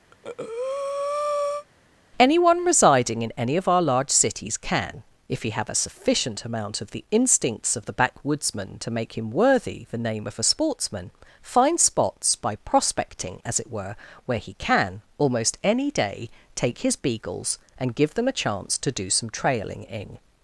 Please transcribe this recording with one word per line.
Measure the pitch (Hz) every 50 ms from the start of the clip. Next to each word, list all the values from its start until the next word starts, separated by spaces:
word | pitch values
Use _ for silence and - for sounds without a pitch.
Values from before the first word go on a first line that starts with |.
| _ _ - _ _ - - - - 453 453 466 508 523 539 554 554 554 554 571 554 571 587 587 587 587 587 571 571 571 571 587 587 _ _ _ _ _ _ _ _ _ - -
Anyone | 247 262 311 349 349 339 339 349 349
residing | 349 330 - 220 165 139 127 120 - 113 117
in | 117 113 -
any | - 120 120 147
of | 185 -
our | 196 180 180
large | 175 147 123 127 139 -
cities | - - - 110 - - - 107 -
can, | - - - 165 143 95 69 - 139 - _ _ _ _ -
if | 127 -
he | - 117
have | 104 123 104 -
a | 110
sufficient | - - - - - - 254 254 - - 131 104 - -
amount | 117 117 113 104 101 107 -
of | 107 -
the | - 120 - _
instincts | - 220 254 247 - - - 135 107 - - - -
of | 110 -
the | -
backwoodsman | 101 - 123 - _ - - 139 151 143 - - - 107 95 98 - 107
to | - 120
make | 113 117 117 - -
him | 113 113 110
worthy | 113 156 226 269 269 247 - - 101 107 113 _
the | -
name | 117 117 226 110 107 -
of | 214 - -
a | 113
sportsman, | - - - 302 320 - - - - - 95 90 98 _ _ - - - _
find | - - - 247 254 294 339 -
spots | - - - - 117 95 - _ - - -
by | - - 113 107
prospecting, | - _ - - 269 - - - - - _ - - - 90 92 - _
as | 117 - -
it | 117 -
were, | 120 104 95 95 104 - - - - - _
where | - 123 107
he | - - 95 _
can, | - - 254 208 123 92 92 107 _ _ _ -
almost | 147 139 123 113 113 - - - -
any | 185 226 254 277 285
day, | - - 113 101 95 - - - - - _ _ -
take | - - 123 120 -
his | - - -
Beagles | - - 135 117 110 - 90 92 101 110 - - - _ _ _ -
and | 127 127 113
give | - 147 151 -
them | - 240 262
a |
chance | 262 - - 123 104 92 - - - -
to | - 147
do | 120 - 95 92
some | - - - 110
trailing | - - - 156 131 110 92 92 95 -
in. | 104 - 104 107 92 - 107 - _ _ _ _